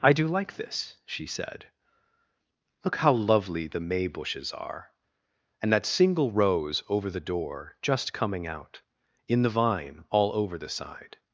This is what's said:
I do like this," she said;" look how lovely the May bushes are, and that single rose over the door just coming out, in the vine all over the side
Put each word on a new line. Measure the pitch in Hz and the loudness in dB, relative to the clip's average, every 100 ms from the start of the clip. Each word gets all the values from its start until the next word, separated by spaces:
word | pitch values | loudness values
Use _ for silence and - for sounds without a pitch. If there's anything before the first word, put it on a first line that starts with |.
I | 135 | 6
do | 143 160 | 6 4
like | 185 196 | 0 -2
this," | - - - - - | -8 -8 -8 -10 -18
she | - - | -12 -10
said;" | 78 - - - - _ _ _ _ _ _ _ _ _ _ _ | -8 -8 -8 -10 -18 _ _ _ _ _ _ _ _ _ _ _
look | 180 - | -6 2
how | 156 | 4
lovely | 123 107 110 95 85 80 | 4 4 4 4 -4 -4
the | 87 | -4
May | 82 92 92 | -2 0 -2
bushes | 80 73 - 69 | -4 -8 -8 -10
are, | - - - - _ _ _ _ _ _ _ | -10 -10 -10 -14 _ _ _ _ _ _ _
and | 107 | 2
that | 107 - | 2 2
single | - 185 170 131 | 4 4 4 2
rose | 104 101 90 76 73 - | 4 4 2 0 -6 -2
over | 104 98 | -2 0
the | 90 | -4
door | 80 87 78 71 76 - | -4 -4 -4 -8 -12 -8
just | - 135 - | -2 -2 -4
coming | - 110 95 85 | -4 -2 -2 -6
out, | 78 - - _ _ _ _ - | -8 -12 -20 _ _ _ _ 0
in | 123 | 2
the | 120 | 4
vine | 110 117 95 71 73 - | 2 2 0 -6 -14 0
all | 107 104 | 2 2
over | 107 101 85 | 0 -2 -4
the | - | -8
side | - 73 73 - - _ | -10 -10 -14 -18 -20 _